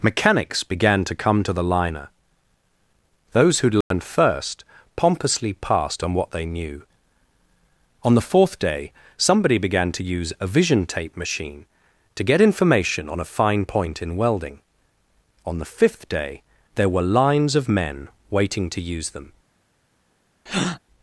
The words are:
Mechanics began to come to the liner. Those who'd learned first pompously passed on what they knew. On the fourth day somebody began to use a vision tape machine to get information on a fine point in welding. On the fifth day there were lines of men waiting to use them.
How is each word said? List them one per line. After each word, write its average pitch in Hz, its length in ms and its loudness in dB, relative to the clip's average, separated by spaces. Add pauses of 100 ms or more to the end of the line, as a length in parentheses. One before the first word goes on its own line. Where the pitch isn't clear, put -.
Mechanics 123 600 0
began 98 400 2
to 87 120 -4
come 104 280 2
to 98 100 -2
the 87 100 -2
liner. 85 460 -2 (1200)
Those 156 260 4
who'd 113 160 2
learned 92 280 0
first - 640 0 (300)
pompously 147 580 0
passed 85 500 -2
on 87 120 -2
what 90 160 -2
they 82 120 -6
knew. 82 380 -8 (1200)
On 120 120 4
the 117 120 2
fourth 190 300 4
day 73 340 -4 (240)
somebody 175 440 2
began 90 320 0
to 92 120 -8
use 87 360 -4
a 98 80 -4
vision 123 400 2
tape - 280 -8
machine 73 500 -10 (500)
to - 80 -6
get 139 180 4
information 156 680 2
on 82 100 -6
a 82 120 -8
fine 104 320 0
point 87 380 -4
in 85 140 -6
welding. 92 420 -2 (880)
On 85 140 -4
the 78 120 -8
fifth - 380 0
day 73 320 -6 (340)
there 101 140 2
were 90 280 2
lines 143 380 2
of 131 140 0
men 76 380 -2 (240)
waiting 98 400 -2
to 98 100 -8
use 85 300 -8
them. 71 220 -18 (1700)